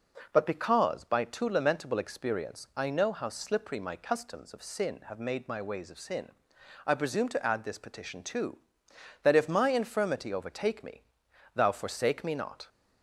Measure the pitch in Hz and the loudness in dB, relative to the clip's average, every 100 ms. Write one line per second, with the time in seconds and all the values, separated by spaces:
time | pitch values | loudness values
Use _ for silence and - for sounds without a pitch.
0 | _ - - 156 - 151 - 233 113 - | _ -20 2 4 4 -2 2 4 4 0
1 | - 117 117 - 240 185 139 165 139 110 | 0 0 0 -2 0 4 4 2 0 -2
2 | - - 127 104 71 - - - 139 143 | -2 -6 -2 -2 -4 -10 -10 -4 -2 2
3 | 214 196 117 - - 214 - 120 92 85 | 0 0 -6 -6 -2 -2 -2 -6 -4 -8
4 | - 233 - 78 - - - - 185 90 | -2 -2 -2 -14 -14 -16 -12 -4 -4 -4
5 | - 110 120 131 120 113 101 101 82 85 | -12 -6 -4 -4 -4 -6 -4 -6 -8 -14
6 | - 175 80 _ _ _ - - - 147 | -6 -6 -8 _ _ _ -20 -8 0 2
7 | 143 160 240 - 117 110 107 - - - | 2 2 0 0 2 0 -2 -8 -12 -12
8 | - 90 - - 139 - _ _ _ - | -10 -10 -6 -4 -4 -6 _ _ _ -20
9 | - - 143 151 151 180 269 254 214 - | -20 2 6 6 6 4 4 2 0 0
10 | 202 135 113 95 90 - 214 220 - - | 0 0 -2 -4 -4 -2 -2 -2 -12 -14
11 | _ _ _ - - - 107 - 98 - | _ _ _ -20 -6 4 4 4 -6 2
12 | 120 - 170 147 - - - _ _ _ | 2 2 -2 -4 -6 -10 -18 _ _ _